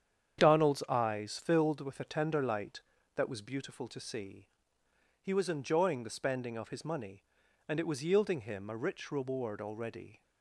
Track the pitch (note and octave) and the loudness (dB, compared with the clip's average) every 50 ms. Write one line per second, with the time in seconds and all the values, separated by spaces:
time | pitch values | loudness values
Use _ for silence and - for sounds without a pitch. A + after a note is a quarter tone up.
0 | _ _ _ _ _ _ _ - E3+ D#3 D#3 D#3 D#3 D3 C#3 - - - C#3 A#2+ | _ _ _ _ _ _ _ 6 8 8 10 8 6 4 4 2 -2 0 2 2
1 | A#2 A2 G#2+ G#2 G#2+ G#2 - - - - E3 D#3+ D#3 D#3 D3+ C#3 C#3 C3+ - - | 2 2 0 -2 -6 -8 -10 -8 0 4 4 6 6 4 0 -2 -6 -10 -8 -8
2 | C#3 _ - D#3+ D#3 D#3+ D#3 D3 C3+ B2 A2 G#2 G2+ - - - _ _ _ _ | -10 _ -2 -2 -2 0 0 0 0 0 0 -2 -4 -8 -12 -20 _ _ _ _
3 | _ _ _ - C#3 - C3 A2 G2+ A2 C3 C#3 C3 - - - B2+ A2 - C3 | _ _ _ -2 -2 -2 -4 -10 -8 -6 -6 -6 -6 -8 -12 -12 -12 -10 -10 -12
4 | - - - A2+ G2+ G2 G2 G2 G2+ _ _ _ _ _ _ _ _ _ _ _ | -10 -8 -8 -8 -8 -8 -12 -18 -20 _ _ _ _ _ _ _ _ _ _ _
5 | _ _ _ _ _ - F#3+ G3 F3+ F3 E3 C#3+ B2+ - D#3 D#3+ F#3 F#3+ D3+ B2 | _ _ _ _ _ 0 0 0 2 0 -2 -4 0 2 4 4 4 4 2 -2
6 | A#2 A2 - - - C#3 C3 B2+ B2 A#2+ A#2 A2+ G#2+ - C3+ B2 - D3+ E3 D3 | -6 -8 -8 -2 -2 0 0 0 -4 -4 -6 -6 -6 -8 -10 -10 -6 -6 -6 -6
7 | G#2+ F#2+ G2 G2+ _ _ _ _ _ _ _ _ _ - D#3 D#3 F3 E3+ D3+ A#2+ | -6 -10 -14 -18 _ _ _ _ _ _ _ _ _ -4 -2 -2 0 -2 -2 -2
8 | C#3+ E3+ F#3+ G#3 G#3 G3+ F#3 C#3 G2 A2+ G#2+ F#2+ G2 G#2 A2+ A2+ C3 F#3+ F#3+ - | 2 4 4 4 4 4 -2 -4 -4 -6 -8 -6 -6 -6 -6 -2 -4 -4 -4 -6
9 | - - D3 C#3+ C3 C3 C3 C3 B2 A2 G#2 G2+ G#2+ G#2 G#2+ G#2+ A#2 A2+ A2 G2 | -8 -4 -4 -2 -2 -2 -2 -2 -2 -4 -4 -4 -6 -8 -6 -6 -6 -6 -6 -10
10 | F#2+ G2 G#2+ _ _ _ _ _ | -14 -14 -18 _ _ _ _ _